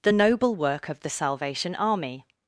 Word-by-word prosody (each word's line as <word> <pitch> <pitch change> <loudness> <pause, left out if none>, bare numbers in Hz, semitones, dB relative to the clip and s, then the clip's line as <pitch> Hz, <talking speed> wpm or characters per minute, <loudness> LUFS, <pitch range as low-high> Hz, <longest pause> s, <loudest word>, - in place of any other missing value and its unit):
"The 210 - +6
Noble 225 +3 +5
Work 145 -3 -2
of 150 - -8
the 155 - -6
Salvation 140 +4 -3
Army." 170 -13 -2
155 Hz, 170 wpm, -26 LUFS, 140-210 Hz, -, The